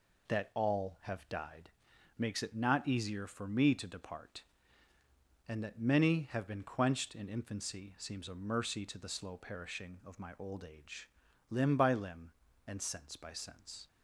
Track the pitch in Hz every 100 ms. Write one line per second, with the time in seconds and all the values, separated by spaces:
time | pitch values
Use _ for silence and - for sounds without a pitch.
0 | _ _ - 110 101 113 107 101 95 90
1 | - 95 - 90 78 78 85 _ _ -
2 | _ - 117 101 110 110 120 139 - 123
3 | 107 104 101 - 98 107 143 127 95 90
4 | - 78 - - _ _ _ _ _ _
5 | _ _ _ _ - 110 107 - 117 143
6 | 160 165 139 117 101 101 101 - 127 135
7 | - - 101 113 117 104 - 98 101 92
8 | - 98 95 92 101 113 117 110 98 92
9 | 92 - 98 90 - 92 87 - 90 90
10 | 95 95 90 87 98 98 85 78 76 -
11 | - _ _ _ _ 113 139 139 131 120
12 | 95 82 82 _ _ _ - 98 - 85
13 | 76 - 82 80 - - - - - _